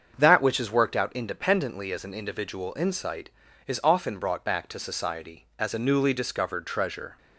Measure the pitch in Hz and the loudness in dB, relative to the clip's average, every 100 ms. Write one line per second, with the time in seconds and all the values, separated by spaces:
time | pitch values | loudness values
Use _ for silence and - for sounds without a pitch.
0 | _ - 147 175 135 123 110 117 113 110 | _ 4 8 8 6 2 0 2 2 2
1 | 98 127 110 98 - 196 135 85 98 90 | -2 -4 -8 -4 2 2 2 -6 -6 -6
2 | 98 101 104 101 104 95 92 - 185 185 | -6 -8 -6 -6 -6 -6 -8 -2 -2 -2
3 | 90 82 - _ _ _ - 123 151 180 | -6 -8 -12 _ _ _ -8 2 4 4
4 | 139 101 95 90 - 90 - 101 - - | 2 -4 -2 -2 -2 -2 -4 -10 -8 -4
5 | 90 82 80 82 _ - 107 113 123 139 | -4 -6 -12 -18 _ -6 -4 0 2 4
6 | 139 123 120 - 92 90 82 - 92 - | 2 0 -2 -2 -2 -4 -6 -2 -2 -4
7 | 76 - _ | -14 -16 _